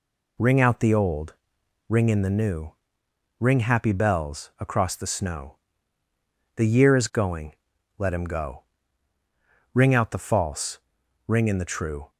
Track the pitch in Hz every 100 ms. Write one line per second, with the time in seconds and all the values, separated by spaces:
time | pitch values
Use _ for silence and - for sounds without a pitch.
0 | _ _ _ - 117 135 127 117 113 107
1 | 95 76 78 _ _ _ _ _ _ 113
2 | 113 104 95 101 110 82 78 _ _ _
3 | _ _ _ _ 120 131 113 117 113 95
4 | 107 87 73 73 - _ 104 110 90 -
5 | 95 - 95 80 67 _ _ _ _ _
6 | _ _ _ _ _ - 110 120 135 131
7 | 113 - 98 82 76 _ _ _ _ _
8 | 98 85 87 80 73 62 _ _ _ _
9 | _ _ _ _ _ _ _ 120 131 127
10 | 110 - - 107 80 73 - - _ _
11 | _ _ - 113 113 95 87 - 80 73
12 | -